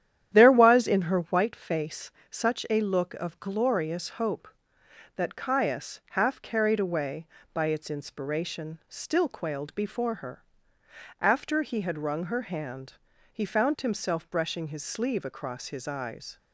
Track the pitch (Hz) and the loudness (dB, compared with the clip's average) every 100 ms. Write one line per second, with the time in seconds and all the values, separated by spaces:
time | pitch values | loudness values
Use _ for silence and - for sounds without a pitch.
0 | _ _ _ 208 247 247 226 247 226 196 | _ _ _ 10 10 10 8 8 4 0
1 | 170 185 165 180 196 - - 160 151 - | 2 -2 2 0 0 -4 -4 -4 -4 -10
2 | - _ _ - 226 247 - 220 208 185 | -16 _ _ -2 -2 -2 -2 0 2 0
3 | 180 - 175 - 196 202 254 208 156 170 | 0 -6 -8 -8 -6 0 2 2 -2 -4
4 | - - 226 170 - _ _ _ _ - | -8 -4 -2 -2 -10 _ _ _ _ -20
5 | - - 175 - - 269 185 127 - - | -16 -6 -6 -6 -2 0 0 -2 -8 -16
6 | _ - 233 - - 226 214 214 185 170 | _ 0 0 -2 -4 0 2 2 0 -2
7 | 139 147 160 - _ 165 156 156 - 147 | -2 -6 -12 -20 _ -4 -2 -2 -4 -8
8 | - - 139 151 170 - 156 160 _ - | -8 -8 -4 -4 -4 -8 -10 -12 _ -14
9 | - 320 339 - 160 139 147 - 208 - | -2 0 0 -4 -6 -6 -6 -4 -4 -2
10 | 240 220 127 135 _ _ _ _ _ - | -4 -4 -10 -14 _ _ _ _ _ -20
11 | - - 190 254 - 302 294 233 180 156 | -20 0 2 2 0 -2 0 -4 -2 -2
12 | 147 151 175 240 214 165 143 131 135 - | -2 -2 -2 -4 -4 -6 -6 -8 -12 -20
13 | _ _ _ - 208 214 254 302 247 202 | _ _ _ -6 -2 2 2 0 -4 -4
14 | - 165 - 170 160 170 160 151 - - | -2 -2 -2 -4 -2 -6 -8 -8 -8 -4
15 | 247 226 139 - 135 123 - 135 147 139 | -2 -2 -6 -8 -8 -8 -10 -8 -6 -6
16 | 123 - - - _ | -6 -8 -16 -20 _